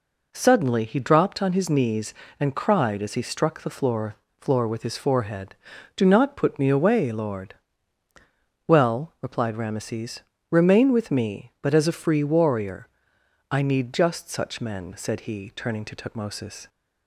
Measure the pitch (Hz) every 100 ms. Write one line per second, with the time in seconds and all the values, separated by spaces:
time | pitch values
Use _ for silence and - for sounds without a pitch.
0 | _ _ _ - - 254 131 117 110 147
1 | 113 156 190 - 190 180 175 143 120 110
2 | 107 - - _ 143 - - 202 120 101
3 | 104 123 - - 160 - 160 - 131 113
4 | 107 - _ _ - 127 113 113 120 -
5 | 143 127 104 101 95 - - - - -
6 | 190 202 269 - 147 - 135 139 180 240
7 | 135 110 107 98 95 - _ _ _ _
8 | _ _ _ _ _ _ - 165 120 117
9 | 160 _ 131 - 117 110 110 107 - 113
10 | 117 - _ _ _ 165 175 202 269 240
11 | - 135 110 98 - _ 143 156 156 -
12 | - 151 147 165 165 117 101 92 - _
13 | _ _ _ _ _ 139 139 135 120 131
14 | 170 165 - - - - 113 98 87 107
15 | - 107 - 107 101 - 127 107 - -
16 | - 117 104 - 101 - - _ _ _